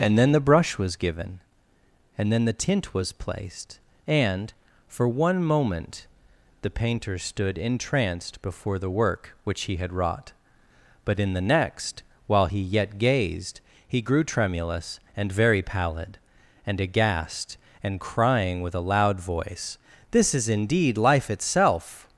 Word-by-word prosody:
And 105 -1 +5
then 125 +4 +7
the 150 - +6
brush 150 +1 +5
was 95 -3 -2
given, 90 +2 -5 0.8
and 105 +2 +1
then 115 0 +3
the 115 - -1
tint 190 +1 0
was 95 0 -2
placed; 100 -1 -10 0.3
and, 110 -9 +1 0.4
for 120 - 0
one 170 +9 +2
moment, 145 - -1 0.6
the - - -3
painter 115 -5 -3
stood 95 +2 -3
entranced 115 - -2
before 95 +1 -5
the 95 0 -5
work 100 -1 -1
which - - -3
he 100 - -4
had 90 0 -6
wrought; 90 -2 -3 0.7
but 105 0 -1
in 100 -2 0
the 90 - -2
next, 95 - +1 0.2
while 100 -3 +4
he 100 +2 -3
yet 100 +1 -1
gazed, 105 -7 +1 0.3
he 125 - 0
grew 135 +7 +3
tremulous 85 - -3 0.2
and 100 -1 -3
very 110 -1 +5
pallid, 85 -5 -5 0.5
and 100 -1 -3
aghast, 95 -4 0 0.3
and 100 -1 -4
crying 115 -7 +1
with 90 0 -6
a 90 +2 -3
loud 100 -1 +3
voice, 85 -2 -6 0.3
'This 230 -6 +5
is 125 -6 +1
indeed 115 - +2
Life 125 +4 +5
itself! 105 -5 +1
100 Hz, 145 wpm, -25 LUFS, 90-120 Hz, 0.8 s, then